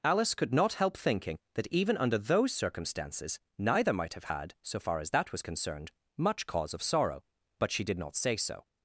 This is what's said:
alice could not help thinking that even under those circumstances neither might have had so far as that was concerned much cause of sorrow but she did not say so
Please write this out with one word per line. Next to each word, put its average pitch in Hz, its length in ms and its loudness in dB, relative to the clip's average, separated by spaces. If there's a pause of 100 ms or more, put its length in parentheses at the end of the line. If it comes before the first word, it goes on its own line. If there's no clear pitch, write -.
alice 196 300 4
could 123 180 0
not 175 300 4
help 190 160 2
thinking 95 400 0 (160)
that - 140 -2
even 196 280 2
under 117 220 2
those 175 340 4
circumstances - 880 -4 (200)
neither 135 340 2
might 85 220 -2
have - 180 -6
had 76 320 -4
so - 180 -6
far 85 200 0
as 78 100 -4
that 160 220 0
was - 100 -6
concerned 78 520 -6 (260)
much 196 280 0
cause 80 280 -2
of 78 100 -8
sorrow 95 400 0 (360)
but 107 120 2
she 104 140 -2
did 95 120 0
not 80 180 -6
say 123 200 0
so - 300 -6 (180)